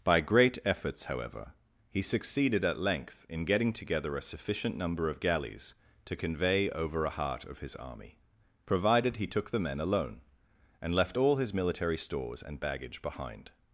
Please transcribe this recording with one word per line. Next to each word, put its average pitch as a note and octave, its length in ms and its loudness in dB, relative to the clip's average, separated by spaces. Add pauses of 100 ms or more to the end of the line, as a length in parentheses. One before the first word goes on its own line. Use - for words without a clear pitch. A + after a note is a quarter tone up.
By E2+ 180 6
great A#2 440 6
efforts, - 400 0
however, A#1 480 -6 (360)
he G2 120 -2
succeeded A2+ 640 2
at E2 140 0
length F2 500 -2
in E2 160 -2
getting A2 260 4
together D2+ 440 -2
a C#2 60 -2
sufficient - 540 -4
number E2 340 0
of D#2 100 -6
galleys C#2+ 560 -2 (300)
to F#2 100 -6
convey F2+ 560 2
over D#2+ 340 -2
a D2 60 0
heart C2+ 340 -4
of - 140 -12
his C#2 160 -8
army, A1+ 420 -14 (480)
provided A2+ 520 4
he G#2 100 -2
took - 240 -2
the A#2 80 0
men C#2+ 200 -2
alone, D#2 420 0 (600)
and E2+ 140 -2
left F#2 220 2
all C3+ 200 6
his B2 180 -2
military F2 440 0
stores C2+ 440 -4
and C#2+ 180 -10
baggage C2+ 420 -6
behind. A#1 500 -8 (220)